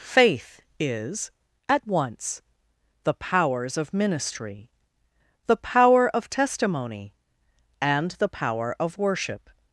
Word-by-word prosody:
Faith 230 - +4 0.2
is, 150 - -4 0.4
at 275 -3 +2
once, 155 - -3 0.6
the - - +2
powers 130 -8 0
of 155 +1 -4
ministry, 130 - -3 0.8
the 230 - +6
power 245 +2 +6
of 230 -1 -3
testimony, 135 - -2 0.7
and 145 +5 +1
the 205 - +2
power 115 - -4
of 165 +4 -4
worship. 200 -3 -3
165 Hz, 105 wpm, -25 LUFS, -, 0.8 s, the